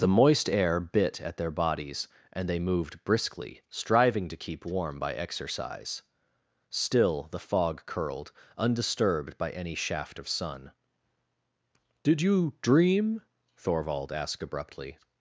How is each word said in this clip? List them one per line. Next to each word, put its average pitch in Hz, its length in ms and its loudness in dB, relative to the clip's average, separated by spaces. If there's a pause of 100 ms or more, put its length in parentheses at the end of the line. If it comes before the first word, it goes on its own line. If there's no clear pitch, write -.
The 92 60 4
moist 127 420 6
air 87 300 2
bit 87 420 0
at - 160 -8
their 82 140 -4
bodies 76 560 -4 (260)
and 90 160 -4
they 85 80 0
moved 87 460 -2
briskly, - 680 -4
striving 110 600 2
to 80 60 -6
keep - 300 -10
warm 85 320 -2
by 69 160 -4
exercise. 64 880 -8 (680)
Still 85 600 2
the 87 60 -8
fog 85 480 0
curled, 73 460 -6 (260)
undisturbed 110 800 0
by 82 140 -2
any 85 240 -6
shaft - 420 -6
of - 120 -12
sun. 69 420 -6 (1300)
"Did 151 180 4
you 185 400 2
dream?" 190 600 4 (340)
Thorvald 76 560 -2
asked 76 320 -6
abruptly. 71 560 -10 (220)